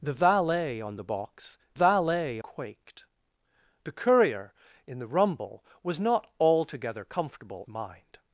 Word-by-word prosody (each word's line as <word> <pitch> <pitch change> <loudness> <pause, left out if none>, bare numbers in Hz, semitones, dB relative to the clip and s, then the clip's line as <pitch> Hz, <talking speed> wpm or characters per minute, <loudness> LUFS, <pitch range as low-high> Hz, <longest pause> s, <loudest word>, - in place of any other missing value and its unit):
The 145 0 -3
valet 170 - +2
on 105 -1 -9
the 105 - -11
box - - -9
valet 170 - +2
quaked. - - -14 0.8
The - - -10
Courier 220 - +3 0.3
in 130 -2 -12
the 120 -2 -10
rumble 185 - 0 0.2
was 175 0 -4
not 230 +1 0
altogether 160 -8 +1
comfortable 170 -7 -8
mind. 110 -5 -13
160 Hz, 120 wpm, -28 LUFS, 115-180 Hz, 0.8 s, Courier